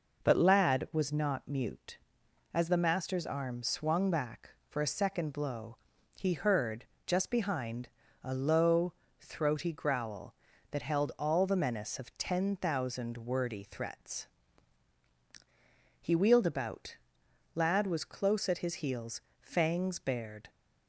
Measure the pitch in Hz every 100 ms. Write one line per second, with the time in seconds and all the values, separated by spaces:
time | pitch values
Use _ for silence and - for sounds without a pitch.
0 | _ _ - - 175 202 170 131 - 156
1 | 147 147 147 131 - 139 113 - - -
2 | _ _ _ _ _ 165 165 175 170 175
3 | - 185 160 143 131 120 117 - 151 170
4 | 196 165 120 113 - - _ 147 147 -
5 | 196 - 156 139 147 117 110 117 _ _
6 | _ - 185 170 208 185 117 110 - _
7 | - 180 - 240 196 160 117 117 123 _
8 | _ _ 131 131 139 160 170 170 175 _
9 | _ _ - - 151 151 175 151 151 131
10 | 113 101 90 _ _ _ _ 147 139 147
11 | 143 - 151 165 185 190 139 113 104 -
12 | 139 - - 180 196 196 175 135 127 127
13 | 117 117 113 131 123 104 101 - 117 -
14 | - - - _ _ _ _ _ _ _
15 | _ _ _ - _ _ _ _ _ _
16 | - 165 208 240 180 135 117 - - -
17 | _ _ _ _ _ 165 165 190 196 160
18 | - - 196 208 - 175 175 - 143 123
19 | 117 - _ _ - 175 160 175 185 180
20 | - 123 113 107 - _ _ _